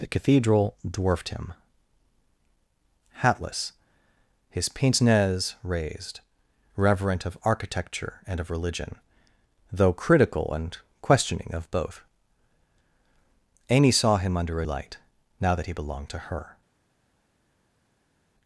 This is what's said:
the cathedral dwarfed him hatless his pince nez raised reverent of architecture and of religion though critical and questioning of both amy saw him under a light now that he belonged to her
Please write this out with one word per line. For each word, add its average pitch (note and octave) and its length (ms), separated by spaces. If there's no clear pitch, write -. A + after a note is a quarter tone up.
the - 60
cathedral A2 760
dwarfed F#2 460
him D#2 240
hatless - 520
his - 180
pince - 320
nez G2+ 640
raised E2+ 600
reverent G2 520
of G#2 160
architecture - 840
and F2+ 140
of E2+ 100
religion E2+ 460
though F#2 180
critical - 600
and D#2+ 240
questioning - 520
of E2+ 160
both - 320
amy C3 220
saw G#2+ 240
him F#2 220
under E2 240
a E2 40
light D2+ 360
now F2+ 160
that E2+ 100
he F2 60
belonged D2 380
to E2+ 80
her D2+ 260